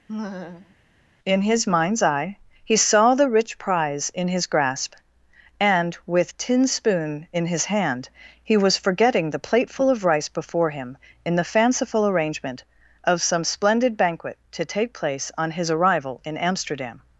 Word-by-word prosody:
In 190 0 +2
his 225 +2 +1
mind's 175 +5 +1
eye 160 +5 0 0.2
he 220 - +2
saw 215 +4 +6
the 285 0 +3
rich 225 0 +1
prize 155 -7 -1
in 180 0 -4
his 180 -1 -1
grasp; 135 -2 -1 0.6
and, 175 -4 +2
with 175 -1 -1
tin 250 +1 +2
spoon 165 - -1
in 170 -1 -1
his 165 -2 0
hand, 170 -11 -2 0.3
he 220 - +1
was 195 -2 +4
forgetting 195 -4 +2
the 150 -2 -7
plateful 265 +3 +1
of 235 -8 0
rice 155 -3 +2
before 165 0 -2
him 135 -3 -11 0.3
in 170 0 -1
the 175 -2 -1
fanciful 230 -1 +2
arrangement 155 -8 -3 0.4
of 175 0 +2
some 170 -2 +1
splendid 220 +7 +1
banquet 175 -6 -1 0.2
to 170 - -4
take 215 +9 -4
place 135 -2 -4
on 160 0 -2
his 175 0 -4
arrival 160 -6 +1
in 155 0 -9
Amsterdam. 150 -8 -4
175 Hz, 155 wpm, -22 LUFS, 155-215 Hz, 0.6 s, saw